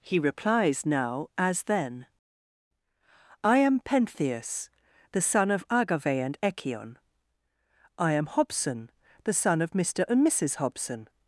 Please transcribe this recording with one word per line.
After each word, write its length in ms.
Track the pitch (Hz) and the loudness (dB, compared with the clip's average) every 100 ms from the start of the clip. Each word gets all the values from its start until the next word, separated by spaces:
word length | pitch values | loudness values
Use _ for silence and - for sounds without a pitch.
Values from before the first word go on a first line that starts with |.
He 180 | - 180 | 0 0
replies 640 | 147 - 214 233 180 135 | 0 -2 0 2 2 0
now 420 | 151 143 120 127 156 - | 0 0 -2 -6 -8 -2
as 260 | 185 180 | -2 -2
then: 440 | - 208 135 123 127 _ _ _ _ _ _ _ _ _ _ _ _ - | -2 -2 -2 -10 -16 _ _ _ _ _ _ _ _ _ _ _ _ -2
I 160 | 208 254 | 2 4
am 200 | 277 262 | 4 2
Pentheus, 920 | - 269 233 - 143 117 - - - _ _ _ _ | 2 2 2 -2 -4 -2 -6 -10 -10 _ _ _ _
the 100 | 190 | -2
son 300 | 180 220 196 | 2 2 2
of 120 | 202 - | 0 0
Agave 380 | 240 233 160 147 | -2 0 -2 0
and 300 | 131 131 147 | -2 -2 -2
Echion, 540 | 120 - 135 113 110 120 _ _ _ _ _ _ _ _ _ - | -4 -4 -8 -8 -10 -18 _ _ _ _ _ _ _ _ _ -2
I 160 | 170 | 2
am 120 | 151 | 2
Hobson 640 | 151 - 302 - - 117 113 _ _ _ | 0 0 0 0 -4 -6 -12 _ _ _
the 100 | - | -2
son 280 | - 202 160 | 0 2 2
of 140 | 165 | 2
Mister 280 | 185 175 - - | 0 -2 -2 2
and 140 | 247 | 4
Missus 380 | 302 - 143 - | 4 2 -2 -2
Hobson 460 | 131 - - 117 110 _ | -4 -4 -10 -10 -12 _